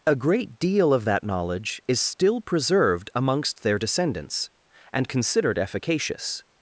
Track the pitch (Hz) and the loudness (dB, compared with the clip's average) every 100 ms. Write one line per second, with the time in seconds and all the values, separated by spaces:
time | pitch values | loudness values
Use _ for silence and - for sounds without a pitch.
0 | - 139 135 226 233 113 180 202 165 131 | 2 0 2 0 -2 -4 0 4 4 4
1 | 110 101 104 92 87 90 110 - - 123 | 2 0 0 -2 -2 -4 -6 -8 -2 -2
2 | - - 190 240 - 170 135 190 120 87 | -2 2 2 2 -2 -2 2 4 4 2
3 | 98 123 135 139 147 - 110 104 110 - | -2 -2 0 0 -2 -2 0 0 0 0
4 | 175 87 71 - - _ _ - - - | 0 -2 -6 -8 -10 _ _ -20 -8 -4
5 | 131 135 113 226 156 92 98 101 - 160 | -2 -2 0 0 0 0 -2 -4 -2 -2
6 | - - - - _ _ | -2 -6 -8 -10 _ _